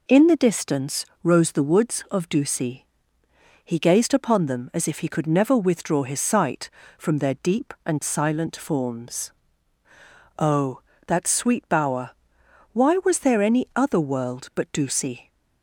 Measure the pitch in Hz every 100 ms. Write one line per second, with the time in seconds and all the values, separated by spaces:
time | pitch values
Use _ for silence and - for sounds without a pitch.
0 | - 269 330 320 240 - - 139 135 -
1 | - _ 170 170 165 - 143 180 233 -
2 | - 196 170 151 143 - 127 127 _ _
3 | _ _ _ _ _ _ - 165 170 190
4 | 240 269 - 214 147 127 123 170 165 147
5 | 165 - 151 170 220 262 185 170 - 147
6 | 131 139 - 214 147 - - - - _
7 | - 151 139 135 180 208 - - - 151
8 | - - 151 156 165 - - 143 123 117
9 | 117 - - _ _ _ _ _ _ -
10 | - - _ - 156 147 139 120 _ _
11 | - 175 - - 240 247 _ 165 143 127
12 | 123 _ _ _ _ _ _ 220 269 370
13 | 370 349 277 226 202 240 - - 277 190
14 | 143 135 127 127 - - - - 135 -
15 | 143 120 _ _ _ _